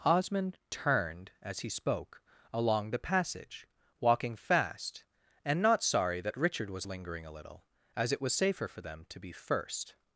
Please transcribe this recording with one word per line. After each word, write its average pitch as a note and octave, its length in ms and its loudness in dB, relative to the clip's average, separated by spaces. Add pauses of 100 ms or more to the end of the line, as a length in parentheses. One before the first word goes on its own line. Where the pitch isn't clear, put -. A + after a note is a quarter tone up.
Osmond F#3 540 2 (120)
turned, F#2 640 0 (100)
as G2 200 -8
he A2+ 80 -6
spoke, - 520 -4 (300)
along A2 400 2
the A#2+ 80 -4
passage, - 680 -2 (320)
walking A#2+ 360 4
fast, - 720 0 (400)
and D3+ 160 2
not A3 220 6
sorry F2+ 380 2
that G2+ 140 -4
Richard C3 340 0
was F#2 160 -6
lingering F2 420 -6
a D#2 60 -10
little, D#2 340 -14 (300)
as A#2 160 0
it C3+ 100 0
was C3 120 -2
safer F#3+ 380 0
for - 120 -12
them E2 280 -10
to - 100 -14
be F2+ 140 -10
first. - 640 -4 (180)